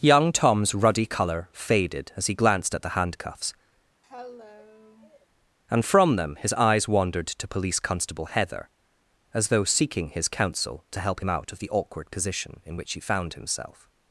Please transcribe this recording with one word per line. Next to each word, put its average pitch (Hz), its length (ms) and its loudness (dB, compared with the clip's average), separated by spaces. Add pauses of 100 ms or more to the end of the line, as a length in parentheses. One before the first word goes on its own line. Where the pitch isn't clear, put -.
Young 147 280 8
Tom's 107 420 4
ruddy 110 320 4
colour 87 460 -4
faded 90 640 -2
as 98 80 -4
he 107 80 -2
glanced 101 400 2
at - 80 -4
the - 160 -4
handcuffs, - 560 -4 (2250)
and 117 160 2
from 180 300 6
them 76 240 -2
his 104 140 -2
eyes 110 340 4
wandered 92 400 0
to - 180 -10
Police 95 320 -4
Constable 82 480 -4
Heather, - 440 -4 (680)
as 110 140 0
though 107 140 4
seeking 92 460 0
his 85 180 -4
counsel - 600 -4
to 95 100 -8
help 95 280 -4
him 95 60 0
out 85 220 -4
of - 60 -16
the - 140 -8
awkward 90 400 -4
position - 540 -6
in 82 120 -8
which 87 160 -8
he 80 80 -8
found 90 320 -4
himself. - 560 -10 (220)